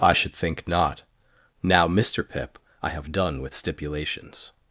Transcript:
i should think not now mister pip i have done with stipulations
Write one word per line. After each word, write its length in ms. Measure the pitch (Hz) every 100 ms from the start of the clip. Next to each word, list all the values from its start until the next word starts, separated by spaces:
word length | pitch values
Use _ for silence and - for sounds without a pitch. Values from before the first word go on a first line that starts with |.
i 120 | 90
should 200 | 85 -
think 320 | - 85 78
not 360 | - 87 78 69 _ _ _ _ _ _
now 240 | 92 87 85
mister 340 | 92 - -
pip 340 | - - 60 - _ _
i 80 | 80
have 220 | 78 73
done 280 | 95 90 67
with 140 | 65
stipulations 960 | - - 73 73 76 76 - - - - _ _